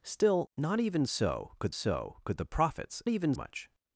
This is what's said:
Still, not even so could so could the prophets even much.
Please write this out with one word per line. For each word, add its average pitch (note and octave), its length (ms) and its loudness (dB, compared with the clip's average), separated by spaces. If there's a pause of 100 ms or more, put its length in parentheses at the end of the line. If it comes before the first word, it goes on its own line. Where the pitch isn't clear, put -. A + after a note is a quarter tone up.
Still, F#3+ 540 2
not E3 220 0
even F3+ 260 2
so C#2 540 -2
could - 140 -2
so C2+ 540 -2
could - 140 -2
the - 80 -2
prophets - 600 -2
even F3+ 280 2
much. - 340 -12 (260)